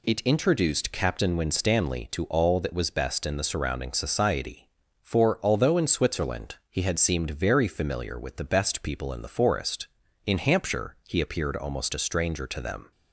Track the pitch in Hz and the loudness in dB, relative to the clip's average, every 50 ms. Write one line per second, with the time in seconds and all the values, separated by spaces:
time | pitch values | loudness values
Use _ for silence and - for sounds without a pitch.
0 | _ 117 113 - - 123 147 156 - 196 160 - 92 78 73 - - - - - | _ 0 -2 0 2 2 2 2 4 2 4 4 2 2 2 -2 -4 -6 -4 0
1 | 95 92 - - 104 92 87 82 82 78 - - - 107 113 113 92 69 65 62 | 0 0 2 2 0 2 2 2 0 0 -2 0 2 2 2 2 2 0 -2 -6
2 | 55 - - - 80 - - 82 82 87 90 92 85 - - 87 85 - _ 76 | -6 -8 -6 -6 -4 -2 2 2 4 4 4 2 0 -2 -2 -2 -4 -2 _ -2
3 | 69 64 - - - 76 73 73 76 - - 80 69 64 64 64 64 64 - - | -2 -2 -4 -4 -4 -4 -4 -4 -4 -4 -2 -2 -2 -2 -2 -4 -6 -4 -4 -4
4 | - 73 - - 104 104 87 69 62 64 - - _ _ _ _ _ _ _ _ | -4 -2 0 0 2 2 2 0 -4 -6 -12 -14 _ _ _ _ _ _ _ _
5 | _ - - 117 113 113 - - - 104 107 101 123 143 170 180 165 - - - | _ 0 4 4 4 4 4 2 2 2 4 4 4 4 4 2 2 0 2 2
6 | 127 123 - - 85 64 60 58 53 - - _ _ _ _ 95 90 95 87 78 | 2 2 2 0 -2 -2 -2 -6 -8 -12 -16 _ _ _ _ -2 0 0 0 0
7 | - - 92 82 82 78 73 73 92 98 123 143 123 95 - - 80 71 67 62 | 2 2 2 0 0 -2 -2 0 2 4 4 4 2 0 0 -2 -2 -2 -2 -4
8 | 60 50 57 60 60 65 - - 78 - - 95 98 - - - - 78 69 - | -6 -8 -8 -8 -10 -10 -6 -8 -4 2 2 2 2 2 -4 -4 -4 -6 -6 -4
9 | 71 67 64 58 57 57 - - 120 117 76 50 - - - - - _ _ _ | -6 -6 -6 -6 -8 -8 0 4 4 4 4 2 -2 -8 -8 -8 -12 _ _ _
10 | _ _ _ _ _ 104 98 90 - 127 165 190 - - - 65 57 - - _ | _ _ _ _ _ -2 -2 0 2 2 2 2 0 -2 -6 -6 -6 -10 -14 _
11 | _ - - 90 76 - - 85 76 71 69 - - 73 69 67 65 - 73 71 | _ -4 -2 -2 -2 -2 -2 -2 -2 -2 -4 -4 -6 -4 -4 -4 -4 -4 -4 -4
12 | - - - 85 85 82 80 73 67 - - 73 62 57 50 55 53 - _ _ | -4 -2 -2 0 0 0 -2 -4 -6 -8 -8 -8 -6 -6 -8 -10 -12 -18 _ _
13 | _ _ | _ _